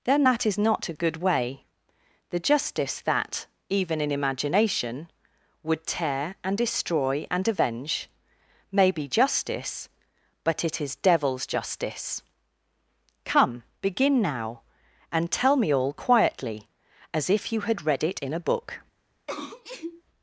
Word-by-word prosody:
"Then 275 +2 +4
that 250 -3 +4
is 205 -2 +2
not 215 -2 +2
a 160 -2 -8
good 165 -1 +1
way. 135 -7 0 0.7
The 175 - -1
justice 290 +10 +1
that, - - -1 0.2
even 180 -5 0
in 150 -1 0
imagination, 145 - 0 0.5
would 160 0 -2
tear 145 +7 -2
and 195 +1 0
destroy 155 - 0
and 180 +3 0
avenge, 140 - 0 0.6
may 195 -2 +6
be 155 -5 -5
justice, 255 - 0 0.5
but 165 0 0
it 165 0 -1
is 140 -2 -4
devil's 145 -8 +2
justice. - - -4 1.0
Come, 120 0 +3 0.2
begin 260 +8 +3
now, 120 - -2 0.5
and 170 +1 0
tell 265 +3 +4
me 190 - +3
all 135 +1 +1
quietly 130 - +2 0.5
as 155 +1 0
if 205 +4 +2
you 225 -2 -1
had 200 -6 -2
read 150 -1 +1
it 175 +4 -1
in 140 +2 -4
a 170 +1 -5
book." 480 +1 -2
165 Hz, 130 wpm, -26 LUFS, 140-210 Hz, 1.0 s, may